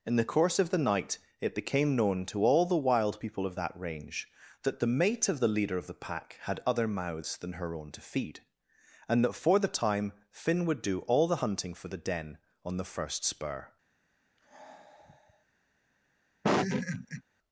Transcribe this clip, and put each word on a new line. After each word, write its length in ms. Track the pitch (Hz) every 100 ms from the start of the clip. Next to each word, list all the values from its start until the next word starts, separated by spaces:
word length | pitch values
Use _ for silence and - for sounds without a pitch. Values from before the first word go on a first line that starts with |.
In 120 | -
the 100 | 120
course 320 | 113 156 175 -
of 140 | 175
the 80 | 165
night 400 | 127 101 - - _ _
it 140 | 110
became 420 | - - 135 147
known 300 | 127 104 92 92
to 160 | 104
all 220 | 110 147
the 180 | 180 175
wild 380 | 131 120 107 -
people 260 | 110 - 95
of 100 | 90
that 220 | 87 -
range 540 | 90 78 73 - - _ - -
that 180 | 135 -
the 60 | 117
mate 420 | 127 190 233 -
of 120 | 147
the 80 | 117
leader 280 | 107 104 92
of 120 | 85
the 120 | 90
pack 380 | - 82 - -
had 180 | - 95 -
other 220 | 120 110
mouths 480 | 98 87 82 80 -
than 180 | 90
her 220 | 82 85 82
own 160 | 76
to 100 | -
feed, 380 | - 139 92 - _ _ _ _ _ - -
and 140 | 120 117
that 80 |
for 260 | 98 160 196
the 80 | 196
time 460 | - 110 101 104 - _
Finn 340 | - - 175
would 180 | 175 135
do 180 | 101 92
all 280 | - 127 165
the 160 | 170
hunting 320 | 117 98 90
for 140 | 87 87
the 100 | 90
den 400 | 92 87 78 73 _ _
on 140 | 90 92
the 60 |
first 400 | 92 - 76 -
spur. 480 | - - 76 67 - _ _ _ _ _ _ _ _ - - - - - - - _ _ _ _ _ _ _ _ _ _ _ _ 202 196 190 - - 143 - - _ _ _